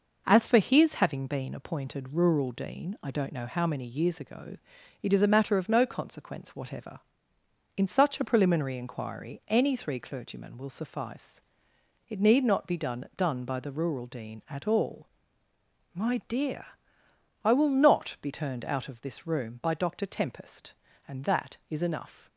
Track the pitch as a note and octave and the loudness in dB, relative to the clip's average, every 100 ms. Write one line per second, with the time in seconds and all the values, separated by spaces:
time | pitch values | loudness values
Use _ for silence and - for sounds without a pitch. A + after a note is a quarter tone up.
0 | _ _ - A3 - A3+ - C4+ D#4+ - | _ _ 6 6 8 4 8 6 6 4
1 | F3 C3+ C3+ C#3 C3 C3+ - D3 C3 C#3 | 0 0 -4 -4 -4 -8 -6 -6 -6 -8
2 | B2+ D3+ F3 D#3 C3 A#2 - C3 D#3 G#3+ | -4 2 4 4 0 -4 -8 -8 -8 -6
3 | C#3+ C#3 C#3 C3+ A#2+ F3 E3+ C#3+ B2 B2+ | -6 -4 -4 -6 -6 -2 -2 -2 -6 -2
4 | F3 E3+ - - - - _ - - _ | -2 -2 -12 -12 -12 -14 _ -20 -20 _
5 | G3 F#3+ G#3 G#3+ G#3+ G3 F#3 A3+ B3+ - | 0 4 6 4 4 0 2 2 2 -2
6 | C3+ - - C#3+ - - C3+ C3 - - | -10 -12 -12 -12 -12 -12 -8 -10 -12 -16
7 | _ _ _ _ _ _ _ - G3 - | _ _ _ _ _ _ _ -2 0 4
8 | C#4+ - B3 A3+ F#3 E3+ C3+ B2+ A#2+ - | 4 2 2 4 6 4 0 -4 -8 -8
9 | A2 G#2+ G#2 C#3 _ A3+ C#4 C4 - B2+ | -8 -8 -12 -14 _ 2 2 0 -4 -4
10 | - C3+ - A#2+ A2+ A#2+ C3+ - D3+ - | -6 -10 -10 -12 -12 -12 -12 -10 -8 -6
11 | A2+ - - - _ _ _ _ _ _ | -8 -10 -18 -20 _ _ _ _ _ _
12 | _ F#3+ G#3 B3+ B3+ G3 - F3 D3+ A#2+ | _ 2 6 6 4 0 0 -2 -2 -4
13 | - - F3+ B2+ B2+ B2+ C#3+ C#3 E3+ C3+ | -8 -2 0 0 -4 -4 -4 -4 -2 -2
14 | A#2+ B2 A2 A2 _ C#3 - A3 D3 - | -6 -10 -10 -12 _ -6 0 0 0 -6
15 | - _ _ _ _ _ _ _ _ E3+ | -20 _ _ _ _ _ _ _ _ -4
16 | A3+ B3 _ B3 C#4+ F#3 - - _ _ | -2 -2 _ -4 -2 -6 -12 -20 _ _
17 | _ _ _ _ G#3 C4 D4+ C4+ C#4+ D#3+ | _ _ _ _ 2 4 4 6 6 6
18 | - - D3 - D3 B2+ - C#3+ - A#2+ | 0 -8 -8 -4 -6 -4 -4 -4 -6 -10
19 | C#3 - E3 D#3 A2+ A#2+ E3 D#3+ F3 - | -10 -10 -4 -4 -4 -4 -4 -2 -4 -4
20 | G3 - D3+ - - - - _ _ _ | -8 -4 -6 -6 -16 -16 -18 _ _ _
21 | - C3+ C#3 F#3+ - - _ D3+ E3+ C#3+ | -12 -6 -2 -2 -2 -20 _ -4 -2 -4
22 | G2+ - _ | -8 -20 _